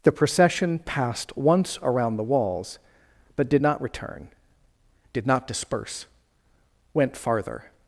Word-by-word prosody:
The 155 - +8
procession 170 +3 +3
passed 130 -7 -4
once 170 +3 +3
around 120 -3 +1
the 110 - -3
walls, 105 -8 -1 0.6
but 140 -3 0
did 145 -1 +4
not 150 0 +2
return, - - -9 0.8
did - - -4
not 130 -1 +2
disperse, 115 -6 -6 0.9
went - - +1
farther. - - -3
140 Hz, 120 wpm, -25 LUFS, 120-160 Hz, 0.9 s, The